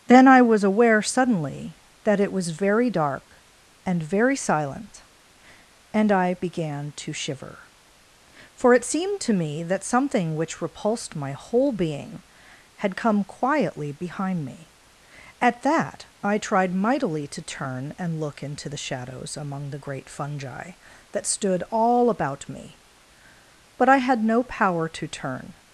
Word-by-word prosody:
Then 255 +2 +11
I 260 -1 +11
was 225 -4 +5
aware 215 +2 +6
suddenly 205 - -1 0.3
that 210 -2 +3
it 200 -1 +1
was 190 -2 -3
very 200 +9 +2
dark 150 - -3 0.5
and 180 -3 -1
very 220 - +2
silent, 200 - -3 0.9
and 215 -1 +3
I 180 -2 +3
began 160 -5 -7
to 155 - -9
shiver; 150 -2 -9 0.9
for 245 -1 +6
it 250 -1 +5
seemed 360 +10 -2
to 230 - +1
me 165 -4 -3
that 190 +3 -3
something 245 - 0
which 165 +1 -5
repulsed 210 +7 -4
my 140 -3 -7
whole 245 - 0
being 165 - -6 0.5
had 200 -2 -3
come 210 -3 +2
quietly 250 - -2
behind 180 +3 -5
me. 140 +6 -15 0.7
At 240 -1 +2
that 290 +5 0 0.2
I 205 +1 +1
tried 190 -3 +1
mightily 190 - -1
to 180 - -11
turn 135 -2 -8
and 165 -3 -5
look 150 -3 -7
into 145 +2 -9
the 145 -1 -10
shadows 130 +3 -8
among 140 -1 -9
the 150 - -10
great 135 -1 -11
fungi 145 +2 -10 0.4
that - - -5
stood 185 -4 0
all 235 +2 +4
about 155 -9 -4
me; - - -16 1.0
but 255 +1 +4
I 270 - +9
had 255 -4 +1
no 225 +3 +3
power 180 -9 0
to 160 -1 -9
turn. 140 -3 -9
185 Hz, 145 wpm, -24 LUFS, 150-230 Hz, 1.0 s, Then